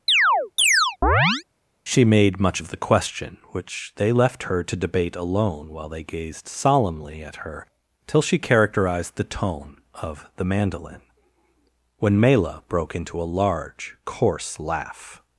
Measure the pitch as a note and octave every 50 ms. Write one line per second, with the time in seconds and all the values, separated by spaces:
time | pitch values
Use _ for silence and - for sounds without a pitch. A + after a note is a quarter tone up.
0 | _ - C6+ C6+ - - A#5 F#5 C5+ G#4 _ - - - - C6+ C6+ C6 G5+ _
1 | F5+ G#5+ - - C#3 F3 A3+ D4 F4 _ _ _ _ _ _ _ _ - - C#3+
2 | B2 A2 A2 G#2+ G#2 G2+ F2+ F#2+ G2+ F#2 - - E2 - - - - - A2+ G2+
3 | - - - - - - F2+ _ _ - - F#2+ - - - - - - _ -
4 | G#2 A2 A#2+ A#2+ B2 C3 - - - - F#2 F2+ F2 - - F2+ F#2 E2+ - F#2+
5 | F2 F2 - F2+ F2+ F2 F#2 G2+ A2 G2+ D#2+ D2 D2+ D#2 D#2 D#2 D#2 D#2 D#2+ D#2+
6 | D#2+ - - E2 E2 D#2+ D#2 - _ - - - - C3+ C#3 C#3 A2+ F2+ D#2+ D#2
7 | D2+ D2 D#2 D#2+ D#2 D2 - - - D#2+ D2+ D2+ - _ _ _ _ _ _ _
8 | _ - - D3+ D3+ - F#3+ - - - B2+ A2+ G#2+ G2+ - G#2+ F#2+ F2+ F2 F2
9 | E2+ - _ - G2+ - - - A2 G2 E2 D2 C#2+ C#2+ - _ _ _ _ -
10 | - E2 D2+ D2 - - _ - F#2 F2+ F#2+ G2+ G#2 F#2+ E2 D2+ D2+ D2+ - -
11 | _ _ _ _ _ _ _ _ _ _ _ _ _ _ _ _ _ _ _ _
12 | A2+ G#2 G2+ G2+ A2+ B2+ C#3 A2+ F2 D2+ C#2 - _ _ - F2 D#2 - - F2+
13 | D#2+ - - E2+ E2+ E2+ E2+ F#2 G2+ G2 F2 D#2+ C#2+ C#2 _ - - - - _
14 | _ - - - B2+ G#2 E2 D2 - - - - D#2 D#2 E2 D#2 - - - -
15 | - - - - _ _ _